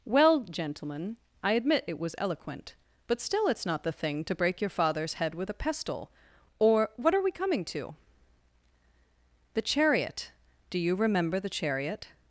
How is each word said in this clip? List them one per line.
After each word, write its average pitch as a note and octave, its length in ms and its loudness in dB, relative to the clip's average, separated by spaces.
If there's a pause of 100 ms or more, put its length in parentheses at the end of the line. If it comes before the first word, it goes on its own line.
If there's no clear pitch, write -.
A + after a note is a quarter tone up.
"Well, D4 360 6
gentlemen, D#3+ 760 -6 (260)
I G3+ 100 2
admit B3 340 2
it E3+ 120 -6
was E3 180 -4
eloquent. - 580 -6 (320)
But A#3 120 0
still G#4 280 0
it's - 180 -2
not E3 180 -2
the E3 80 0
thing D3+ 340 -4
to F#3 100 -4
break F3+ 260 0
your G3+ 80 -2
father's D#3 460 -2
head D#3+ 200 -4
with F3+ 140 -6
a G#3 40 -8
pestle! - 580 -6 (480)
Or A3 360 6
what D4+ 180 2
are G4 80 2
we F#4+ 100 2
coming F4 340 -2
to?" D3+ 300 -8 (1600)
"The A3 80 0
chariot! C#4 720 0 (380)
Do F3+ 100 -2
you F3 160 2
remember F#3+ 440 2
the G3 100 -6
chariot?" C#3+ 600 -4 (220)